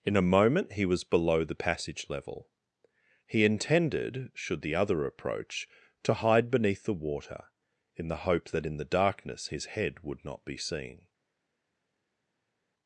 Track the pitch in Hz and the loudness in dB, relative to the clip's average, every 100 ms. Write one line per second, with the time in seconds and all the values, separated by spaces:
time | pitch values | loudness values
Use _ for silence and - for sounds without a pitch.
0 | - 101 90 95 110 165 - 104 95 90 | 2 2 6 6 6 4 -2 -2 0 0
1 | - 90 82 80 80 80 87 85 - 76 | 2 0 2 2 0 -2 -2 -2 -6 -12
2 | - 71 - - - _ _ _ _ _ | -8 -8 -8 -14 -16 _ _ _ _ _
3 | _ _ _ 113 107 107 - 160 165 76 | _ _ _ 4 4 4 2 2 2 0
4 | 57 127 127 - - 82 78 80 101 85 | -4 -6 -10 -12 -6 -4 0 0 2 2
5 | 67 - 65 53 - - - - _ _ | 0 -4 -6 -6 -6 -10 -12 -18 _ _
6 | - 110 113 113 120 123 107 98 - 92 | -2 2 4 4 4 2 2 0 -4 -4
7 | 76 71 - - - _ _ _ _ - | -4 -6 -8 -16 -16 _ _ _ _ -10
8 | 82 78 92 85 - 82 78 73 71 90 | -6 -4 0 0 0 -4 -4 -6 -2 2
9 | 98 - 67 62 - 76 - - 90 67 | 2 0 -10 -12 -8 -8 -8 -4 -4 -6
10 | 76 67 76 65 - 67 - 80 64 62 | -10 -10 -10 -12 -12 -10 -8 -8 -10 -16
11 | _ _ _ _ _ _ _ _ _ _ | _ _ _ _ _ _ _ _ _ _
12 | _ _ _ _ _ _ _ _ | _ _ _ _ _ _ _ _